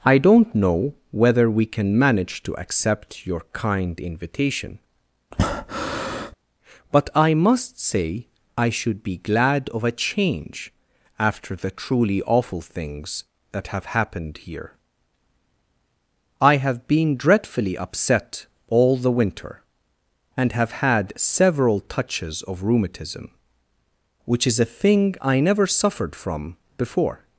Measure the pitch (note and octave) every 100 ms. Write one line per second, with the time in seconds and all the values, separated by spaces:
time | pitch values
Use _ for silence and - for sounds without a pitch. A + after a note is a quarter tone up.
0 | C3 C3+ E3+ A#3 A3 G#2+ F#2+ E2+ C3+ -
1 | _ G#2 A#2+ A#2+ A#2 G#2+ A2 - G2 G#2+
2 | C#3 G#2+ F#2 - - - - - A2 G#2+
3 | - - - E2+ - - A2 G2 F2+ E2
4 | F2 D#2+ E2 - C#3+ - - G2 _ _
5 | _ _ _ - - - - - - -
6 | - - - - _ _ _ - _ C#3+
7 | - D#3 D#3+ D#3 F#3 B3 - - - G#2
8 | D#2+ G#2 - _ _ - A#2 - A#2 G2+
9 | - F2+ - G#2+ C3 C#3+ - A2+ A#2+ -
10 | - - F#3+ E2+ - - - _ _ _
11 | _ - G#2+ - - F#2 F#2+ - - B2+
12 | A2 G2 - A#2+ - F2 - - D2+ D2
13 | D2 - - _ _ G2 - G2 - A#2+
14 | G#2+ F#2+ D#2 D#2 - D#2 - _ _ _
15 | _ _ _ _ _ _ _ _ _ _
16 | _ _ _ _ C#3+ D3 C3+ A#2+ - D#3
17 | D#3+ C3 C#3+ G#3+ - - G2+ F2+ F#2 -
18 | - A2+ - - - _ _ A#2 B2+ C3
19 | B2+ B2 G#2 - - - _ _ _ _
20 | _ _ _ - B2+ A#2+ A#2 - C3+ A2+
21 | G2 - - - F#3 D3 B2+ G2+ - -
22 | - - E2+ D#2 - F2+ G2+ A#2+ F#2 -
23 | - - - _ _ _ _ _ _ _
24 | _ _ - A#2+ C3 A2+ A2+ - G3 G#3
25 | G3+ F#3 C3+ C3 D#3 G#3 F#3+ - - -
26 | F2 - - D#2 D2+ F2 _ - A#2+ -
27 | D#3 - _